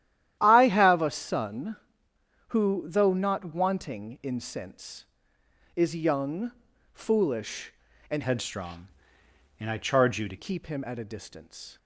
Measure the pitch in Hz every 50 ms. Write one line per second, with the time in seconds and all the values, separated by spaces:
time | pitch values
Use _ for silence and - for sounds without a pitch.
0 | _ _ _ _ _ _ _ _ 214 208 226 240 262 247 180 214 202 185 180 160
1 | 160 147 - - - - 185 143 110 101 104 117 156 220 220 _ _ _ _ _
2 | _ _ _ _ _ _ _ _ _ _ - 226 208 196 196 190 - 180 160 208
3 | 202 196 185 185 196 202 196 190 - 170 147 170 180 190 190 190 - 160 123 101
4 | 104 110 123 _ - 135 127 120 - - - 117 92 95 - - - - - -
5 | - _ _ _ _ _ _ _ _ _ _ _ _ _ _ 175 170 156 156 165
6 | 156 165 143 139 139 139 151 180 233 240 - _ _ _ _ _ _ _ _ -
7 | - - 220 214 196 147 123 110 104 - - - - - _ _ _ _ _ _
8 | _ _ 147 151 - 131 127 117 - - - 101 90 87 85 85 90 101 _ _
9 | _ _ _ _ _ _ _ _ _ _ _ _ 110 113 110 107 - - - 135
10 | 127 120 101 107 110 101 98 - - - 190 170 - - 156 139 135 117 123 117
11 | 110 101 113 98 - - - 82 78 _ - - - - - _ _